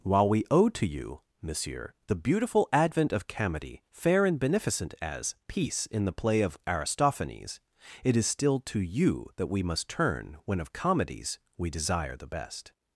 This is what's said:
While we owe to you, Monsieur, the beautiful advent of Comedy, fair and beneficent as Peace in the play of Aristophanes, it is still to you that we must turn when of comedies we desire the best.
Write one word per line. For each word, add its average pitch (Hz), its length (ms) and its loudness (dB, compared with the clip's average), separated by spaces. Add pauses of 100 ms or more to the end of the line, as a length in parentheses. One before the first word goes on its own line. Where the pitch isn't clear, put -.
While 98 260 4
we 110 200 4
owe 190 200 6
to - 180 -2
you, 67 340 -8 (220)
Monsieur, 69 500 -6 (140)
the 101 80 0
beautiful 196 580 2
advent 160 400 2
of 104 140 -4
Comedy, 76 640 -4
fair 185 340 4
and 175 140 2
beneficent 131 600 0
as 76 360 -6 (120)
Peace - 380 -2
in 107 200 0
the 95 60 2
play 110 300 2
of 92 240 0
Aristophanes, 76 920 -2 (440)
it 127 140 4
is 113 80 4
still 139 360 2
to - 180 -4
you 95 560 0
that 92 100 -2
we 95 160 0
must 87 260 -2
turn 76 580 -2
when 95 140 0
of 80 140 -8
comedies 90 640 -2 (180)
we 87 140 -2
desire 78 480 -2
the 71 80 -14
best. - 460 -10 (240)